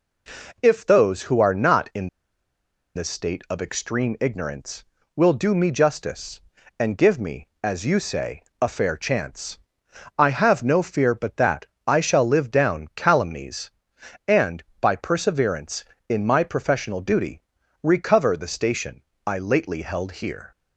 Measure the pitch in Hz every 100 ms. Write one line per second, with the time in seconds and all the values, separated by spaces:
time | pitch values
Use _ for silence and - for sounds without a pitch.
0 | _ _ - - - - 240 220 - 202
1 | 101 95 - 120 101 95 147 131 - 104
2 | 92 _ _ _ _ _ _ _ _ 87
3 | 85 - 85 90 - 90 85 - - 120
4 | 123 110 135 92 76 71 - - _ _
5 | _ - 175 131 202 185 180 139 151 -
6 | 78 - - - _ _ _ _ 113 101
7 | 185 156 92 69 - _ 104 92 107 196
8 | - 85 62 - _ _ 120 - 95 80
9 | - 120 69 - - - _ _ _ -
10 | - - 143 127 226 196 120 170 175 -
11 | 127 113 110 - 120 71 - _ - 147
12 | 165 156 117 147 131 135 135 80 78 -
13 | 170 160 90 76 69 - - _ _ _
14 | - - - 208 98 85 - _ 110 98
15 | - 170 - 147 113 82 73 - - _
16 | _ 110 104 139 170 135 - 135 - 92
17 | 95 202 90 - _ _ _ _ 156 180
18 | - 214 131 85 85 - 113 117 71 -
19 | _ _ - 95 95 143 98 82 - 90
20 | 95 95 101 52 - _ _